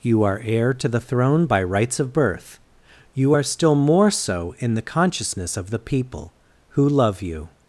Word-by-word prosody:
You 115 -3 +2
are 100 +1 -1
heir 115 +3 0
to 130 - -3
the 120 0 -1
throne 130 +7 +1
by 100 -11 +2
rights 100 +8 -1
of 140 -4 -2
birth, 125 - -2 0.5
you 135 +2 +2
are 145 -1 +4
still 145 +2 +2
more 160 +9 +5
so 90 - -3
in 120 -2 -2
the 110 - -3
consciousness 160 - -2
of 95 0 -8
the 115 - -4
people, 130 -2 -6 0.4
who 140 0 +2
love 120 -9 +1
you...." 80 -3 -10
125 Hz, 185 wpm, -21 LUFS, 105-145 Hz, 0.5 s, more